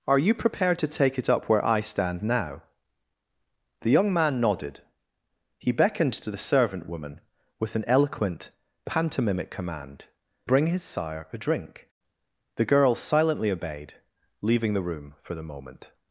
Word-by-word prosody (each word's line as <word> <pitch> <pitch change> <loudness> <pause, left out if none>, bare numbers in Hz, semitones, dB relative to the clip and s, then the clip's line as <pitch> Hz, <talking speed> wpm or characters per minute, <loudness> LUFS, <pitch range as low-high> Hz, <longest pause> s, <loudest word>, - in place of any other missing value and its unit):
Are 140 0 +4
you 190 +11 +3
prepared 185 -7 0
to 155 - 0
take 140 -3 +2
it 125 - +1
up - - +1
where 110 -2 +3
I 110 -2 +2
stand 90 -4 -1
now?" 105 - -3 1.2
The 115 - -1
young 200 +9 +4
man 155 -7 +1
nodded. 85 - -2 0.8
He - - -1
beckoned - - +1
to - - -1
the - - -8
servant - - +2
woman, 75 -4 -10 0.4
with 110 0 -5
an 110 - -1
eloquent 120 - 0 0.3
pantomimic 130 - -1
command, 75 -6 -9 0.4
bring 135 +5 +2
his 180 +1 +4
sire 80 0 +1
a - - -9
drink. - - -5 0.7
The 115 - 0
girl 140 -3 +4
silently 155 -6 +2
obeyed, 75 -6 -7 0.5
leaving 110 0 0
the 100 - -1
room 75 -5 -8
for 85 - -10
the 80 - -10
moment. 70 -4 -14
110 Hz, 155 wpm, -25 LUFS, -, 1.2 s, Are